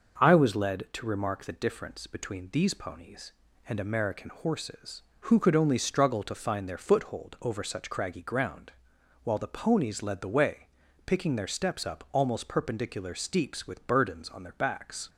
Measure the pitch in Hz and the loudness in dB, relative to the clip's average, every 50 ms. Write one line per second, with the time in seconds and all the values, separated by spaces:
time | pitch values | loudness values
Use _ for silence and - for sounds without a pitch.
0 | _ _ _ - 127 151 180 160 143 113 101 107 101 98 95 95 - _ - - | _ _ _ 6 8 10 10 10 8 6 4 2 0 0 0 -4 -6 _ -10 -8
1 | - 113 104 98 101 98 98 - - - 82 _ - 113 - - 82 80 - - | -4 -2 -2 0 0 -2 -4 -4 -8 -12 -6 _ -2 -2 -2 -4 -12 -12 -12 -14
2 | - - - - - - 101 92 92 90 - 143 185 202 - - - 85 78 82 | -14 -12 -10 -10 -8 -8 -8 -8 -8 -2 0 2 2 2 0 -2 -8 -12 -12 -12
3 | 85 - - - - - _ _ _ _ _ _ _ - 120 104 95 104 110 113 | -18 -18 -18 -18 -18 -20 _ _ _ _ _ _ _ -6 -4 -4 -2 -2 0 0
4 | 107 98 - - - - - - - 165 156 - - - - - - - - - | 0 0 -2 -6 -12 -16 -16 -6 -4 -4 -4 -2 -6 -12 -12 -14 -16 -16 -16 -16
5 | _ _ _ - - - 233 214 - 190 151 156 160 151 131 113 - - - - | _ _ _ -16 2 4 4 6 6 6 6 6 4 4 4 2 0 0 4 4
6 | 139 135 120 104 98 - 107 - - 120 107 101 95 90 90 - - - 202 220 | 4 4 2 -2 -4 -6 -8 -4 -2 -2 -2 -2 -2 -6 -8 -8 4 4 4 4
7 | - - - 85 - - - - - 123 107 104 95 - - 98 - - - - | 4 -6 -10 -10 -10 -14 -16 -4 -4 -2 -2 -2 -6 -6 -6 -8 -8 -6 -4 -4
8 | 101 92 87 90 - - - 127 131 98 - - - - - _ _ _ _ _ | -4 -4 -6 -8 -8 -4 -2 -2 -2 -2 -4 -12 -20 -20 -20 _ _ _ _ _
9 | _ _ _ _ _ 123 110 104 107 - - - - 214 240 214 139 107 101 - | _ _ _ _ _ 0 0 0 0 -6 -8 -2 2 4 4 4 4 0 -4 -4
10 | 107 101 98 95 - 95 104 143 147 110 - - - _ _ _ _ _ _ _ | -4 -6 -4 -4 -6 0 2 4 2 2 0 -8 -20 _ _ _ _ _ _ _
11 | _ - 190 180 - 170 131 107 98 - - - - 185 - - - 95 82 - | _ -2 -2 0 0 -2 -2 -2 -2 -4 -4 -2 -2 -4 -2 -4 -6 -8 -8 -8
12 | - _ - 135 139 127 117 107 - - - 156 147 - 117 107 120 - - 107 | -14 _ 0 0 2 2 0 -2 -4 -2 -2 -2 -2 -2 -4 -4 -4 -4 -6 -8
13 | 92 90 85 - - - - 190 139 - - - - - 95 - - - 120 131 | -6 -6 -6 -6 -8 0 0 0 0 0 -6 -12 -10 -10 -12 -12 -2 2 4 4
14 | 127 98 82 80 85 - - 95 92 85 - _ 131 131 104 - - - - - | 4 4 0 -12 -14 -14 -14 -12 -14 -14 -4 _ -2 -2 -2 -4 -12 -14 -12 -12
15 | - - _ | -12 -12 _